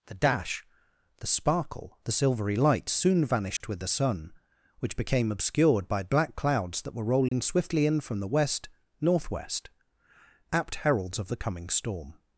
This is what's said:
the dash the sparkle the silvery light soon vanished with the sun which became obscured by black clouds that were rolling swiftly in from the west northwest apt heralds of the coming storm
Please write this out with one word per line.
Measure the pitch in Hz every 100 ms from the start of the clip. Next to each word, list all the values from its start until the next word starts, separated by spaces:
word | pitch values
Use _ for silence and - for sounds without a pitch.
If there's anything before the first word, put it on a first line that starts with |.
| -
the |
dash | 98 143 135 - - - _ _ _ _ _
the | -
sparkle | - - 175 147 - - _
the | -
silvery | - 139 120 104
light | 104 147 110 -
soon | - 185 185
vanished | 143 117 95 - -
with | 92
the | 92
sun | - 135 92 78 - _ _ _ _
which | 120 -
became | - 131 113
obscured | 101 - - 160 110 92
by | 101
black | 92 139 156
clouds | - 143 135 90 -
that | 143
were | 117
rolling | 110 131 131 123
swiftly | - 180 - 160
in | 151 156
from | - 104
the | 98
west | 143 147 - - _ _ _
northwest | 160 175 - 90 - - - _ _ _ _ _ - _ _
apt | 165 -
heralds | - 151 120 92 92
of | 92
the | 123
coming | 113 87 87
storm | - 120 92 71 - _